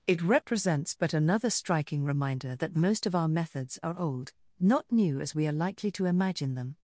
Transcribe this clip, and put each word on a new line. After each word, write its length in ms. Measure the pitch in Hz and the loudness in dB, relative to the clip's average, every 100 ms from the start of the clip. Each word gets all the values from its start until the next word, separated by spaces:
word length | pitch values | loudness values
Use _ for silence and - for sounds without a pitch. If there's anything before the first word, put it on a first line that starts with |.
| - | 2
It 160 | 175 | 2
represents 720 | 170 269 - 226 190 147 - | 4 2 2 0 2 0 -2
but 180 | - 165 | -2 0
another 380 | 156 156 214 240 | 2 2 2 0
striking 520 | - - 165 147 147 | -2 0 0 0 -2
reminder 520 | 143 143 139 131 131 | 0 0 -2 -4 -6
that 200 | 127 160 | -4 -2
most 300 | 160 180 214 | 2 2 2
of 80 | 214 | 0
our 140 | 175 160 | 0 2
methods 500 | 160 165 135 131 - | 0 -2 -6 -8 -8
are 140 | 165 175 | -8 -4
old, 360 | 170 127 127 _ - _ | -4 -4 -8 _ -20 _
not 320 | 180 277 - | 2 2 2
new 300 | 226 185 135 | 2 2 0
as 140 | 143 | -2
we 120 | 151 151 | -2 0
are 40 | |
likely 400 | 151 180 - 208 | 0 -2 -2 -6
to 140 | 180 | -2
imagine 500 | 185 180 190 170 139 | 2 2 0 -2 -4
them. 220 | 127 127 147 _ | -4 -8 -10 _